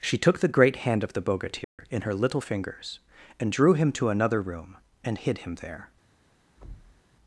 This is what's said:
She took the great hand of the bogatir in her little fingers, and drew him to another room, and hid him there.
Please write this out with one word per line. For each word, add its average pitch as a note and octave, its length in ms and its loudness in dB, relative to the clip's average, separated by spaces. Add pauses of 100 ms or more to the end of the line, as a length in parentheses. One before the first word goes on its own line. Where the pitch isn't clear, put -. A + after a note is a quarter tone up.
She - 140 -2
took F#3 220 4
the F#3 80 2
great C3 300 6
hand A2 260 0
of - 100 -8
the G2 80 -4
bogatir - 680 -4
in A2+ 100 -2
her G2+ 140 -4
little B2+ 260 0
fingers, - 640 -8 (400)
and A2 100 0
drew D3 220 6
him D3+ 200 4
to A#2+ 160 -2
another G#2+ 320 2
room, F2 360 -10 (260)
and A2+ 160 -4
hid - 200 -4
him E2+ 180 -10
there. - 340 -14 (1400)